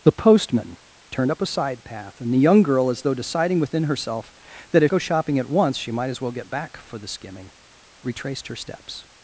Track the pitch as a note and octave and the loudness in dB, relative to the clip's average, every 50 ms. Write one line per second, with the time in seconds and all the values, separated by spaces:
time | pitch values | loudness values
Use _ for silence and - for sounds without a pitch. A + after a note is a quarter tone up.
0 | _ D#3+ - - - A3+ A3 G#3 - - - A2+ - F2+ F2 - - - - _ | _ 4 2 6 6 6 6 6 4 0 -2 -2 -2 -4 -16 -20 -20 -20 -20 _
1 | - - - - C3 C3 D#3+ - G3 - - F#3 D3 C#3 B2+ A2+ - - A#2+ G#2+ | -20 -10 -4 -2 -2 -2 0 -2 -4 -4 -2 -4 -4 -4 -6 -8 -12 -14 -14 -14
2 | G2+ G2 - - B2 A#2 B2+ C3 C3+ D#3+ G3 G#3+ G3 C#3+ C3+ C3 B2+ B2+ B2 - | -14 -16 -14 -8 -4 0 2 4 6 8 8 6 6 6 2 2 2 0 -2 -2
3 | - C#3+ C3 B2+ A#2 - - E3+ E3 F3+ F#3 E3+ D3+ - - D#3+ D#3+ C#3+ C#3+ - | -2 -2 -2 -2 -4 -4 -2 -2 0 0 0 0 0 0 -2 -2 -2 -2 -2 -4
4 | - B2 A2+ A2 - - - - - - - - - - - E3 D3+ C#3+ F#3+ F3+ | -4 -6 -8 -8 -8 -12 -20 -20 -20 -20 -20 -20 -10 2 4 4 6 6 2 0
5 | - - F3 D#3+ D#3+ - C#3+ C3+ B2 - C#3+ F#3 F#3+ C#3+ C3 - - A#2+ A2+ A#2+ | 0 0 0 0 0 0 0 -2 0 0 2 2 2 2 0 -4 -6 -4 -4 -4
6 | B2 C3+ B2 - C3+ A#2+ A#2+ A#2+ G2+ - B2+ C#3 D#3+ - - - - - - A2 | -4 -4 -6 -6 -8 -8 -8 -8 -10 -8 -8 -8 -8 -10 -16 -20 -18 -14 -14 -14
7 | G#2 G2+ - - - F#2+ F#2+ F#2+ F#2+ F#2+ - - - _ - - - - - - | -12 -12 -14 -14 -14 -16 -16 -16 -18 -20 -20 -20 -20 _ -20 -20 -20 -20 -20 -10
8 | - B2+ A#2 - - C#3+ C3+ - - - A#2+ - - - - - - - - - | -8 -8 -8 -6 -8 -8 -8 -8 -10 -12 -12 -12 -12 -14 -14 -16 -16 -16 -16 -16
9 | - - - - | -18 -20 -20 -20